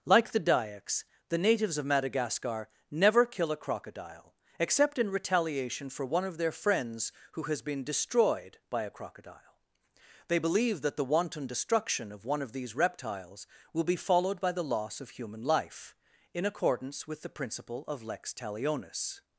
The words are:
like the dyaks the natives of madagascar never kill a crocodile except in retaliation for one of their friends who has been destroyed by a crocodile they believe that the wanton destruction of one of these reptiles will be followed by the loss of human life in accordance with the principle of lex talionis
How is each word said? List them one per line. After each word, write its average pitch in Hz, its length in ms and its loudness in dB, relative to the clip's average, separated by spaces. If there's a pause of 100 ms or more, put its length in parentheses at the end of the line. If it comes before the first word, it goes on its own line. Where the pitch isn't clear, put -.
like 226 260 6
the 226 80 2
dyaks 120 640 0 (260)
the 170 80 0
natives 190 400 2
of 143 80 -2
madagascar 127 840 0 (200)
never 202 340 6
kill 175 280 0
a 151 60 0
crocodile 98 760 -8 (240)
except 285 400 2
in 220 140 2
retaliation 156 800 0
for 139 160 -4
one 160 160 2
of 180 160 -6
their 165 120 2
friends 127 600 0 (220)
who 160 100 -4
has 147 180 -2
been 139 220 -4
destroyed 135 760 0 (140)
by 120 100 0
a 104 80 -4
crocodile - 720 -16 (680)
they 170 120 2
believe 180 420 2
that 143 140 0
the 143 100 0
wanton 151 420 0
destruction 123 680 0
of 101 120 -14
one 143 160 0
of 120 140 -6
these 127 200 -6
reptiles 107 720 -2 (280)
will 160 100 0
be 175 120 2
followed 180 440 2
by 180 120 0
the 175 120 -4
loss 110 380 -4
of 120 80 -12
human 110 340 -10
life 131 500 0 (400)
in 175 120 -2
accordance 143 600 0
with 151 140 -8
the - 100 -8
principle 120 560 -8
of 135 160 -4
lex 110 300 -8
talionis 117 880 -4 (180)